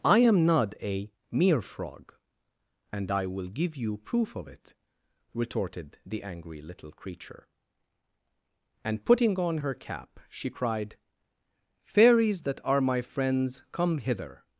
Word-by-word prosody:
'I 220 - +7
am 220 -9 +6
not 150 -11 +3
a 100 +1 -5 0.2
"mere 170 -7 +4
frog," - - -11 0.8
and 100 -2 -5
I 100 -1 0
will 95 0 -6
give 155 - -3
you 110 -5 -4
proof 230 - -2
of 80 -6 -9
it,' - - -20 0.6
retorted 95 -9 -5
the 110 -2 -6
angry 85 -5 -10
little 75 -1 -14
creature. 90 0 -13 1.3
And 110 -1 -4
putting 235 -5 +5
on 170 -3 0
her 145 -3 -2
cap, - - -11
she - - -6
cried: 110 -3 -4 0.9
Fairies 220 -3 +6
that 140 -1 -4
are 140 +1 +2
my 130 -1 +2
friends, 130 0 -2
come 170 -3 0
hither! 120 -8 -5
125 Hz, 135 wpm, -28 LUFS, -, 1.3 s, I